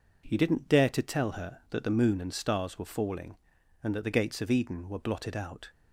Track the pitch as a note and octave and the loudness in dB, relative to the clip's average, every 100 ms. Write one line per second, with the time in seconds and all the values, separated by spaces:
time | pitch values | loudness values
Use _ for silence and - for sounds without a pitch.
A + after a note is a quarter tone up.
0 | _ _ - G#2+ E3 E3 - D3 C3 - | _ _ -4 0 2 2 6 6 6 2
1 | - D3+ A#2 F#2 F2+ - _ A#2+ - G#2+ | -2 -2 -2 -4 -10 -12 _ -4 2 4
2 | A#2+ F#2+ F2+ - - G2+ F#2 - F2+ - | 6 4 -2 -4 -2 0 -2 -6 -8 -4
3 | G#2 F2+ E2+ - _ _ _ _ A2+ G#2 | -4 -4 -10 -16 _ _ _ _ -4 -2
4 | G#2+ A2+ G#2+ - G#2+ B2 A2+ F2 F2+ G2 | 2 2 0 -4 0 0 0 -6 -8 -6
5 | A2+ G#2 A2+ G#2+ F2+ - - _ _ | -4 -4 -4 -6 -8 -12 -18 _ _